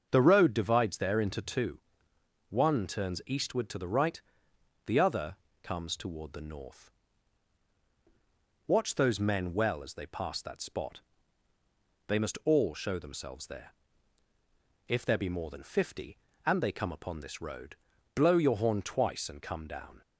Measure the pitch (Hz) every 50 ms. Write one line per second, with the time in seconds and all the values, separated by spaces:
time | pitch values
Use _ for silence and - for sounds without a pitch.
0 | _ _ - 131 123 156 196 208 185 147 104 117 98 101 117 120 120 98 - -
1 | - 92 104 110 107 98 - - 107 - - 131 120 87 69 - _ _ _ _
2 | _ _ _ _ _ _ _ _ _ _ - 113 143 160 156 120 98 90 - 110
3 | 98 92 90 87 - - 131 139 - - - 123 113 - - 87 90 87 101 131
4 | 151 165 - - _ _ _ _ _ _ _ _ _ _ _ _ _ - 107 135
5 | 180 190 123 95 76 82 95 _ _ _ _ _ - - 92 85 85 85 - -
6 | - 92 82 78 78 73 - 73 76 78 78 71 67 64 - - - - _ _
7 | _ _ _ _ _ _ _ _ _ _ _ _ _ _ _ _ _ _ _ _
8 | _ _ _ _ _ _ _ _ _ _ _ _ _ - 165 220 - - - -
9 | 135 127 107 101 104 104 101 98 90 87 85 98 110 110 85 73 69 69 - -
10 | 76 - - - 92 80 - - - - - - - - _ 95 78 - - -
11 | _ _ _ _ _ _ _ _ _ _ _ _ _ _ _ _ _ _ _ _
12 | _ - 101 107 107 101 - - _ 156 156 147 113 85 73 - - 104 95 87
13 | - 73 67 - - 67 64 69 - - - 62 - - _ _ _ _ _ _
14 | _ _ _ _ _ _ _ _ _ _ _ _ _ _ _ _ _ - 120 123
15 | - - 113 92 95 90 90 87 82 78 - - - - - 202 180 - - -
16 | 67 - - _ _ _ _ _ _ - 185 185 139 107 - - 110 92 85 -
17 | - 90 82 78 73 73 - - 85 76 69 62 65 - - _ _ _ _ _
18 | _ _ _ 127 147 170 180 175 156 135 117 92 113 117 107 101 - - - -
19 | 123 95 71 - - - 71 73 - - 82 82 78 76 78 69 - - - -
20 | _ _ _